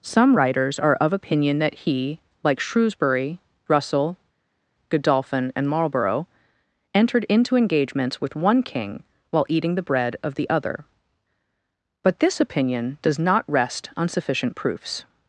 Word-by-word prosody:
Some 250 +3 +5
writers 130 - +2
are 150 -1 +4
of 155 - +2
opinion 150 -6 0
that 155 -1 -1
he, 145 +1 -3 0.2
like 145 -5 +1
Shrewsbury, 165 - 0 0.3
Russell, 150 +2 +1 0.7
Godolphin 135 -4 +1
and 135 +1 -1
Marlborough, 155 +1 0 0.7
entered 235 +3 +4
into 240 +5 +3
engagements 140 - +1
with 140 +1 -5
one 205 +11 +4
king 110 - -8 0.3
while 155 -3 +2
eating 165 +2 0
the 190 - -2
bread 130 -7 -1
of 150 -3 -4
the - - -4
other. - - -2 1.2
But 185 -2 +2
this 335 +1 +2
opinion 130 - -1
does 155 -1 +1
not 180 +3 +3
rest 125 -4 -1
on 170 +1 -1
sufficient 140 -8 -2
proofs. - - -5
150 Hz, 135 wpm, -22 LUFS, 135-180 Hz, 1.2 s, Some